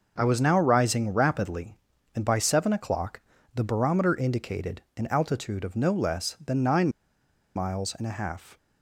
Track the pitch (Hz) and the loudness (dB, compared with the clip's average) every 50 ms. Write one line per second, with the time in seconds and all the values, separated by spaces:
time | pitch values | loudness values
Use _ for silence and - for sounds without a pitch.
0 | _ _ _ - 117 120 123 117 135 147 170 190 170 131 120 123 123 113 - 120 | _ _ _ 0 2 2 2 2 4 4 4 4 6 6 6 6 4 2 0 0
1 | 113 107 92 110 131 151 147 - 101 90 85 87 87 104 - _ _ _ _ _ | -2 0 2 2 2 2 2 0 -4 -4 -4 -8 -8 -10 -16 _ _ _ _ _
2 | _ _ _ 113 107 117 113 110 - - - 151 160 214 208 202 - - 90 82 | _ _ _ -2 0 0 0 2 2 2 2 2 2 2 -2 -2 -2 -4 -2 -2
3 | 87 104 - - _ _ _ _ _ _ _ 123 113 107 117 107 120 143 170 190 | -2 -6 -8 -16 _ _ _ _ _ _ _ -4 -2 0 0 2 2 2 2 2
4 | 185 180 170 - 127 127 123 117 - - 95 92 87 92 92 - _ _ _ - | 2 2 0 0 0 -2 -2 -2 -4 -4 -6 -6 -4 -6 -8 -8 _ _ _ -6
5 | 113 - 123 143 156 - 143 127 - - 104 95 92 92 - 113 131 170 208 190 | -4 0 0 0 0 0 -2 -4 -4 -6 -6 -4 -4 -4 -2 0 0 0 0 0
6 | 117 85 82 87 - - - _ 147 - 131 135 131 127 143 175 185 156 - _ | 0 -2 -2 -2 -6 -8 -10 _ -6 -2 0 2 2 4 4 4 2 0 -2 _
7 | _ _ _ _ _ _ _ _ _ _ _ 95 92 92 95 98 98 - - - | _ _ _ _ _ _ _ _ _ _ _ -4 -4 -4 -4 -4 -6 -6 -6 -6
8 | 117 113 104 101 107 85 80 85 - - - _ _ _ _ _ | -8 -8 -6 -6 -6 -6 -8 -10 -14 -20 -20 _ _ _ _ _